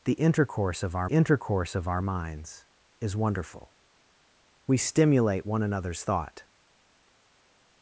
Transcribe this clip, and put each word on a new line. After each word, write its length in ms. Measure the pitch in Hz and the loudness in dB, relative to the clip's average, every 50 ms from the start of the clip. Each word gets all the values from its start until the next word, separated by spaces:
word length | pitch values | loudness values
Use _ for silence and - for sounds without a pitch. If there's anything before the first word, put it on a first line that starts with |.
| _ | _
The 100 | - 123 | -2 0
intercourse 680 | - 147 165 156 - 143 - - - 101 92 87 - | 2 2 2 4 4 2 0 0 -2 -2 -2 -2 -4
of 140 | - 90 85 | -4 -4 -2
our 160 | 92 90 | -2 -2
intercourse 680 | 95 135 160 160 - 156 120 - - 104 92 87 - - | 2 4 2 6 4 4 2 2 0 0 0 0 -2 -4
of 140 | 98 85 | -4 -2
our 160 | 90 90 90 | -2 -2 -2
minds 640 | 95 98 95 90 82 82 78 76 78 - - - _ _ _ _ _ _ _ _ | -2 -2 -2 -4 -4 -6 -8 -10 -12 -16 -18 -20 _ _ _ _ _ _ _ _
is 160 | 120 104 95 | -6 -6 -2
wonderful. 560 | 107 110 107 101 95 82 - - - - _ _ _ _ _ _ _ _ _ _ _ _ _ _ _ _ _ _ _ _ | -2 -2 0 -2 -2 -6 -8 -12 -20 -20 _ _ _ _ _ _ _ _ _ _ _ _ _ _ _ _ _ _ _ _
We 100 | - 135 | 0 0
stimulate 720 | 120 - - - - 156 151 143 127 117 107 98 95 - | 0 0 0 2 4 4 6 6 4 4 2 0 -2 -4
one 160 | 101 107 110 | -2 -2 -2
another's 420 | 107 104 101 98 90 90 82 - | 0 0 -2 -4 -4 -6 -8 -6
thought. 400 | - - 101 87 78 - _ - - _ _ _ _ _ _ _ _ _ _ _ _ _ _ _ _ _ _ _ _ _ _ _ _ _ _ _ | -4 -2 -2 -2 -2 -6 _ -20 -20 _ _ _ _ _ _ _ _ _ _ _ _ _ _ _ _ _ _ _ _ _ _ _ _ _ _ _